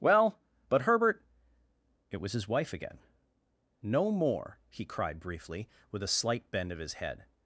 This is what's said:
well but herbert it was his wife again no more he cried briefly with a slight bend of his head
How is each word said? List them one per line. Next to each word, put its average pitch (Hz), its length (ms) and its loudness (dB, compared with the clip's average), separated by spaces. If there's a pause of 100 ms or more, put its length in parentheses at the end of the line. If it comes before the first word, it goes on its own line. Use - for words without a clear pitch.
well 214 380 6 (280)
but 127 140 4
herbert 226 420 4 (880)
it 101 60 -6
was 95 140 -4
his 104 160 -4
wife 131 260 -2
again - 240 -10 (840)
no 139 260 0
more 151 480 0 (100)
he - 160 -10
cried 82 360 -4
briefly 85 500 -8 (220)
with 101 100 -6
a 98 160 -2
slight 117 320 -2
bend 90 220 -4
of 85 80 -8
his 80 140 -8
head 71 320 -8 (200)